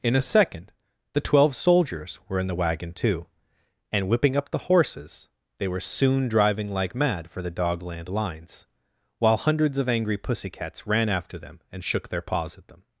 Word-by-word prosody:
In 120 +1 +2
a 135 - +5
second 135 - +2 0.4
the 145 - +1
twelve 145 -1 +5
soldiers 105 - +2
were 95 -2 -2
in 95 - -1
the 90 - -3
wagon 85 0 -2
too, 90 -4 -1 0.6
and 100 -3 0
whipping 130 +4 +3
up 140 0 -1
the - - -5
horses 170 - +1 0.3
they 100 - -1
were 90 0 -3
soon 135 +6 +2
driving 105 -2 +2
like 95 +1 -2
mad 110 - -1
for 90 - -8
the 90 - -4
Dogland 85 0 -4
lines 90 -5 -5 0.5
while 110 -1 +5
hundreds 155 0 +1
of 135 -2 0
angry 115 -4 0
pussycats - - -6
ran 110 +2 +3
after 90 -4 -3
them - - -16
and - - -10
shook - - -2
their - - -4
paws - - -4
at - - -23
them. 85 - -23
105 Hz, 185 wpm, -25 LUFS, 90-135 Hz, 0.6 s, a